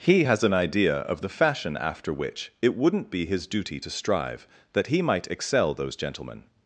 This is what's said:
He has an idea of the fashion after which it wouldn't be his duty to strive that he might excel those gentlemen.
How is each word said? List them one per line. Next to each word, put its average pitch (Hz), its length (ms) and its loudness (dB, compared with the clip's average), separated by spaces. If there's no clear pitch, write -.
He 175 200 6
has 120 220 4
an 98 100 4
idea 87 460 2
of - 200 -4
the 98 80 -6
fashion 139 480 0
after 78 380 -4
which - 480 -6
it 120 120 4
wouldn't 160 360 0
be 87 160 -2
his 87 200 -2
duty 87 340 -6
to 73 120 -10
strive 71 580 -4
that 101 140 2
he 160 140 2
might 113 280 0
excel 90 440 0
those 67 220 -6
gentlemen. 62 480 -10